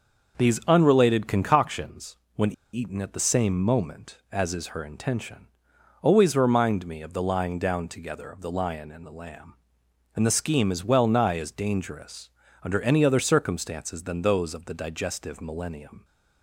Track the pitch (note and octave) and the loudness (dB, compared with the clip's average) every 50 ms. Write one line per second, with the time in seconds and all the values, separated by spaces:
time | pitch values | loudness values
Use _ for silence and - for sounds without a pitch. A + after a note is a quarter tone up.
0 | _ _ _ _ _ _ _ - B2 A#2+ A2+ - - - E3 E3+ E3 D3 C3+ C3 | _ _ _ _ _ _ _ 2 2 2 2 2 4 6 6 8 8 8 8 8
1 | B2 A#2+ A2+ A2+ G2+ - - G2 F#2 - - D3 B2+ - - - D#2+ - D#2 F#2+ | 8 6 4 2 0 0 0 0 4 6 4 4 4 2 -4 -10 -10 -10 -12 -16
2 | - - - _ _ _ _ - G#2+ G#2 G2 _ _ _ - A#2+ A#2+ E2 G2 G2 | -18 -18 -18 _ _ _ _ -2 -2 -2 -2 _ _ _ -8 -8 -8 -6 -6 -8
3 | G2 F#2+ - - - - - B2 A#2 G2+ F#2 F2+ F#2+ G#2+ C3 B2 F2 C#2+ C2+ - | -8 -8 -6 -4 -2 0 2 2 2 2 0 2 2 2 2 2 0 -4 -10 -16
4 | - - - _ _ _ - G2 F#2+ E2+ F2+ F2 D#2+ - - E2 D2+ D2 D2 C#2+ | -20 -20 -20 _ _ _ -2 -2 -2 -2 -4 -8 -10 -10 -10 -10 -10 -10 -14 -8
5 | - C#3 B2+ A2 - - - - - _ _ _ _ _ _ _ _ _ _ _ | -6 -4 -4 -4 -6 -10 -16 -20 -20 _ _ _ _ _ _ _ _ _ _ _
6 | - C#3 F#3 A3 G3+ D#3+ B2+ C3+ C3 B2 A#2+ A#2+ A#2+ A#2 G#2+ F#2+ F2 E2+ E2 D#2 | 2 4 6 6 6 4 4 2 2 4 4 2 2 2 0 -2 -4 -8 -10 -12
7 | D#2 D#2 E2+ F#2 F#2 F#2+ F#2+ F#2 F2+ F2 F2 F2 F#2+ F#2 F2+ F2 E2+ F2 - - | -12 -8 -6 -4 -2 0 0 0 -2 -2 -2 -2 0 0 0 -2 -4 -8 -10 -12
8 | E2 D#2+ D2+ C#2+ C#2 - - F2+ F#2 - E2+ F#2 F#2 F2 D#2+ D#2 D2+ D2+ D#2 E2 | -10 -10 -10 -10 -12 -16 -14 -12 -10 -6 -4 -2 -2 -2 -4 -8 -12 -14 -16 -18
9 | E2+ D#2 D2+ E2 E2+ E2 D#2 - D#2+ E2+ - _ _ _ _ _ _ _ _ _ | -18 -18 -16 -16 -14 -14 -16 -16 -20 -20 -20 _ _ _ _ _ _ _ _ _
10 | _ _ _ G#2+ A2 A2+ - - - - D#3 C3 G#2+ F#2+ F2+ E2+ F2+ G#2 C3 C3 | _ _ _ 0 0 0 0 -2 -2 0 0 2 2 0 -2 -4 0 2 2 4
11 | A#2+ A2+ A2 A#2+ A#2 G2 F2 E2 D#2 D2 _ - G2+ G#2 G#2 F#2+ F2+ - D2+ D#2 | 4 4 4 2 2 2 0 -2 -6 -8 _ -6 -4 -2 -2 -2 -4 -6 -12 -14
12 | D#2+ - - - - _ _ _ _ _ _ _ - F2+ F#2 G2+ - A#2 D3 D#3 | -16 -18 -18 -18 -20 _ _ _ _ _ _ _ -6 -4 -2 0 2 2 4 4
13 | D3 C#3 C3 B2+ - - D#3+ D3 - - F2 E2 - - E2 D#2 - - - D#2+ | 4 4 4 2 2 4 2 2 2 0 -6 -4 -6 -10 -10 -10 -10 -10 -12 -10
14 | E2+ - F2 F2 F2 G#2 G2+ F#2+ E2+ D#2+ E2 E2 D#2+ - E2+ E2 D#2+ E2 E2 - | -8 -6 -6 0 2 2 2 2 0 -4 -8 -12 -10 -12 -10 -8 -8 -8 -6 -6
15 | F#2+ F2+ - - - D#2+ D2 - E2 D#2+ D#2 E2 F2 F2 D#2+ D2 C#2+ - - G2 | -6 -6 -6 -8 -10 -12 -10 -10 -10 -10 -8 -8 -8 -8 -8 -10 -14 -18 -20 -20
16 | _ _ _ _ _ _ _ _ | _ _ _ _ _ _ _ _